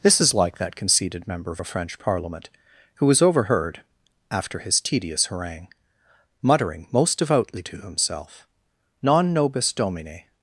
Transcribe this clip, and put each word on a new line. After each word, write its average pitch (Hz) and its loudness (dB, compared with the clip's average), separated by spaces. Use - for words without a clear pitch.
This - 6
is - 4
like 90 2
that 87 -6
conceited 92 -2
member 87 -8
of 82 -8
a 87 -8
French 87 -6
Parliament, 85 -4
who 143 2
was 139 6
overheard, 120 2
after 95 -4
his - -2
tedious 90 -2
harangue, 87 -10
muttering 110 0
most 139 2
devoutly 139 0
to - -12
himself, - -6
"Non 170 4
nobis 139 0
Domine." 85 -4